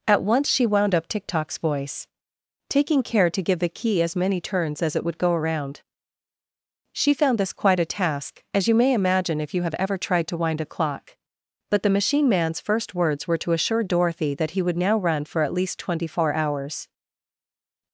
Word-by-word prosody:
At 210 -2 +5
once 245 +8 +2
she 250 - +4
wound 205 -3 +3
up 165 -1 -1
Tiktok's 165 -7 -3
voice, 145 -3 -3 0.6
taking 285 -1 +2
care 205 -7 +3
to 190 +3 -3
give 185 0 0
the 175 0 0
key 205 0 -1
as 170 0 -1
many 185 0 0
turns 165 -5 -3
as 160 -2 -1
it - - 0
would 170 0 -4
go 175 -1 +2
around. 155 -4 -3 1.1
She 290 -2 +3
found 275 -4 +2
this 195 -2 -1
quite 190 -3 +3
a 170 - +2
task, 160 -6 -3
as 200 -2 +2
you 225 - +5
may 250 +4 +5
imagine 185 -6 +1
if 150 -1 -6
you 180 - 0
have 170 -2 -2
ever 195 +1 -1
tried 175 -3 0
to 170 - -4
wind 165 -2 -1
a 155 - -3
clock, 150 -2 -5 0.5
but 205 -2 +1
the 205 - +3
machine 270 +9 +3
man's 165 -7 +1
first 215 -2 -2
words 150 -4 0
were 170 - +1
to 170 +1 -2
assure 225 +8 +1
Dorothy 175 -5 0
that 155 +2 -2
he 190 - -1
would 175 -1 -1
now 195 +5 +2
run 165 -7 0
for 160 0 -1
at 145 - -2
least 180 0 -2
twenty 170 -1 -3
four 160 -2 0
hours. 145 -2 -3
175 Hz, 205 wpm, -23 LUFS, 160-200 Hz, 1.1 s, At